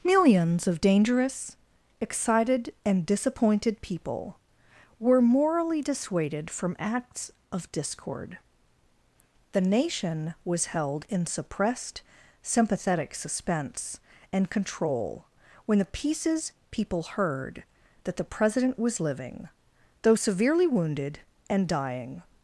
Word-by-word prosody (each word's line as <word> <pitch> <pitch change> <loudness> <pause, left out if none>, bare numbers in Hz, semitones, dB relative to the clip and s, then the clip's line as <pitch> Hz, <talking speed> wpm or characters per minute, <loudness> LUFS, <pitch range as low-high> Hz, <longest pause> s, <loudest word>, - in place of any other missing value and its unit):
Millions 195 - +6
of 175 -4 +1
dangerous, 245 +7 +3 0.4
excited 235 +2 +2
and 190 -5 +2
disappointed 215 +1 +2
people 175 -3 -7 0.6
were 250 +3 +6
morally 305 +6 +4
dissuaded 170 - -3
from 180 -1 -3
acts 245 +4 -4 0.2
of 185 -4 -6
discord. 155 -3 -7 1.1
The 195 - +2
nation 185 - 0
was 175 -1 +1
held 150 -2 -3
in 180 -4 -1
suppressed, 210 - -3 0.4
sympathetic 195 - +1
suspense - - -4 0.3
and 190 0 0
control, 230 - -3 0.4
when 210 -2 +4
the 195 - +3
pieces 320 - -2 0.2
people 190 -7 -3
heard 155 -8 -3 0.4
that - - -6
the - - -3
President 255 +4 +1
was 235 -3 0
living, 130 -5 -5 0.5
though 225 0 +8
severely 230 - +4
wounded 150 - -1 0.3
and 195 -4 +1
dying. 125 -7 -4
205 Hz, 105 wpm, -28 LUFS, 170-250 Hz, 1.1 s, though